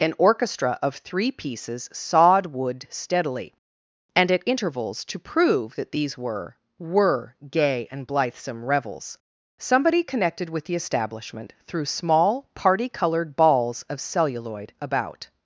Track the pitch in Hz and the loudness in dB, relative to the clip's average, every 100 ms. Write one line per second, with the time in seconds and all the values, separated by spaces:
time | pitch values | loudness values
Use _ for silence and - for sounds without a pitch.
0 | 160 - 185 226 240 - 127 - 143 - | -2 4 4 4 -2 -2 -2 0 -4 -6
1 | - 180 240 - 147 113 - 120 - - | -8 -2 -2 -4 -10 -8 -8 -10 -10 -14
2 | - 165 170 190 175 131 131 127 - - | 2 6 8 6 2 -4 -4 -6 -12 -14
3 | - 180 151 127 92 _ _ _ _ _ | -2 -2 0 -4 -8 _ _ _ _ _
4 | _ - 180 180 - 254 185 135 110 107 | _ 2 4 2 2 -2 -2 -2 -6 -6
5 | - - - 320 339 151 113 - - 151 | -10 -12 -4 2 4 2 0 -8 -6 -4
6 | 147 131 123 104 85 _ _ _ 165 190 | -4 -4 -6 -4 -8 _ _ _ -2 2
7 | 196 131 113 _ 139 160 147 127 117 139 | 2 2 -4 _ -4 0 2 0 -6 -10
8 | 131 139 127 - - 113 120 143 117 76 | -2 0 0 -4 -12 -8 0 0 -2 -12
9 | - - _ _ _ _ - 262 285 349 | -14 -18 _ _ _ _ 2 4 4 2
10 | 339 247 175 - 170 160 - 170 - 127 | 0 0 0 -2 -6 -4 -4 -6 -2 -2
11 | 107 110 - 113 113 _ - 165 143 - | -2 -6 -12 -12 -14 _ -8 -6 -4 -4
12 | 170 160 180 262 _ - 190 190 247 - | 2 4 4 0 _ 0 2 2 -2 -2
13 | 170 165 160 139 160 131 120 120 - 147 | 0 0 -2 4 6 6 2 -4 -10 -10
14 | - 180 156 120 117 104 104 _ 143 135 | -4 0 0 -2 -8 -10 -12 _ -4 -2
15 | 98 - - _ | -2 -10 -18 _